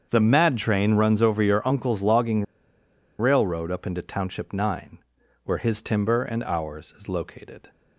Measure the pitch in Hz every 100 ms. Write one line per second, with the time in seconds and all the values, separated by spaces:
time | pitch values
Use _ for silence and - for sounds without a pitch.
0 | _ 117 107 139 170 123 - 98 104 104
1 | 107 107 113 104 104 104 127 139 131 101
2 | 101 113 117 107 101 _ _ _ _ _
3 | _ - 120 139 98 82 82 90 101 90
4 | - 104 92 - 85 98 104 82 - -
5 | _ _ _ _ - 87 117 107 - 104
6 | 101 117 127 113 - 85 78 76 - -
7 | - 90 80 - - - - _ _